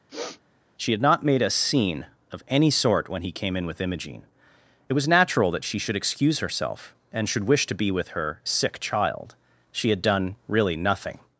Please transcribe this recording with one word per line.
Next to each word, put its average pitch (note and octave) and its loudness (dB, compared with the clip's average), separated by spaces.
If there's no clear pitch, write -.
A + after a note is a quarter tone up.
She - -2
had G#2+ 0
not D3 4
made C3+ 4
a G2 2
scene F2+ 0
of F2 -12
any D3 4
sort G#2+ 2
when F2 -6
he F2 -6
came F#2+ -4
in F2+ -2
with E2 -6
Imogene; D#2 -6
it C3 0
was C#3 0
natural E3+ 4
that D#2+ -4
she - -4
should G2+ -2
excuse C#3 0
herself, - -6
and A2 -2
should G#2 -2
wish C#3 4
to - -4
be G2 0
with F2+ -2
her D#2 -6
sick - -2
child: - -4
she - -2
had G2+ 2
done G2 2
really G#2 2
nothing. G2 -2